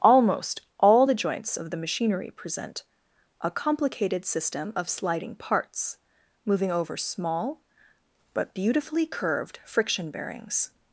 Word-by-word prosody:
Almost 230 -3 +7 0.2
all 220 +6 +10
the 265 -1 +5
joints 225 0 -2
of 165 -1 -8
the 170 - -4
machinery 185 +4 -1
present - - -7 0.6
a - - -1
complicated 255 - 0
system 160 +1 -2
of 180 -1 -2
sliding 170 -1 -2
parts - - -1 0.5
moving 195 -3 +2
over 170 -2 -1
small 185 - -3 0.7
but - - -2
beautifully 300 +11 +1
curved 320 - -3
friction 215 -7 0
bearings. - - -3
200 Hz, 120 wpm, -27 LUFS, 170-245 Hz, 0.7 s, all